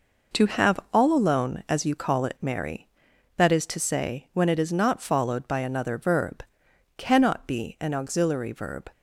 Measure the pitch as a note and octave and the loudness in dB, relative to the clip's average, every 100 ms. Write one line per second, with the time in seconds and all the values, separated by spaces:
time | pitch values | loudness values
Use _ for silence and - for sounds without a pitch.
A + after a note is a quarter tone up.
0 | _ _ _ - G#3 - G3+ F#3+ - G#3+ | _ _ _ -2 0 2 2 0 0 2
1 | C4+ C#4 F#3 C3+ B2+ - - D3 D3+ D3 | 4 4 4 2 0 -6 -4 -2 -2 -4
2 | - C3+ B2+ - C#3 A2+ D2+ - _ _ | -2 0 -2 -4 -4 -4 -6 -8 _ _
3 | _ _ _ - E3+ E3 - D#3+ - C#3 | _ _ _ 2 4 4 0 -6 -4 -2
4 | C#3 - _ F3+ F3 D#3+ D#3+ F3 A3+ - | -4 -8 _ 0 2 2 0 0 0 -2
5 | - C#3+ A#2+ B2 - C3+ B2+ C3 B2 A#2+ | 0 0 0 -4 -4 -4 -2 -4 -4 -4
6 | F3+ E3 G#2+ - - _ _ _ _ - | 0 0 0 -8 -20 _ _ _ _ -16
7 | - C4 B3+ - - B2 F2+ - D#3 C#3+ | 2 4 4 0 -4 -6 -6 -6 -6 -4
8 | C3+ E3+ E3+ C#3 A2+ A2 D2+ C#2 - _ | -4 0 0 0 -6 -8 -10 -10 -14 _